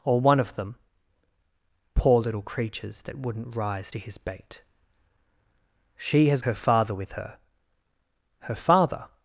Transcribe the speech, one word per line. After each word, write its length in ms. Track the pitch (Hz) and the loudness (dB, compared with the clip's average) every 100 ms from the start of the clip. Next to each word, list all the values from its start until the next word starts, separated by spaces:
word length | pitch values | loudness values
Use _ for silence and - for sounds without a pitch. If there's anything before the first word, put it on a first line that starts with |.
or 160 | 143 123 | 2 4
one 200 | 135 139 | 4 4
of 160 | 117 | 2
them, 200 | - 98 123 _ _ _ _ _ _ _ _ _ _ _ | -6 -10 -12 _ _ _ _ _ _ _ _ _ _ _
poor 260 | - 139 120 | 2 6 4
little 200 | 113 107 | 2 -6
creatures, 600 | 101 - 113 - 101 107 | -8 -6 -6 -6 -12 -12
that 140 | - 139 | -12 -8
wouldn't 380 | 123 110 120 | -8 -8 -8
rise 360 | 117 104 98 98 | -6 -4 -6 -8
to 100 | 110 | -10
his 180 | 107 - | -10 -10
bait?" 460 | - 92 _ - _ _ _ _ _ _ _ _ _ _ _ _ _ _ | -12 -12 _ -20 _ _ _ _ _ _ _ _ _ _ _ _ _ _
"She 320 | - 147 151 | 0 4 4
has 140 | 139 | 2
her 120 | 123 | -2
father 400 | 107 - 113 107 | -2 2 2 2
with 180 | 98 95 | -4 -8
her." 260 | - - - _ _ _ _ _ _ _ _ _ _ | -10 -12 -16 _ _ _ _ _ _ _ _ _ _
"Her 140 | - | -10
father! 560 | 110 - 185 170 - - _ | -4 4 4 4 -2 -12 _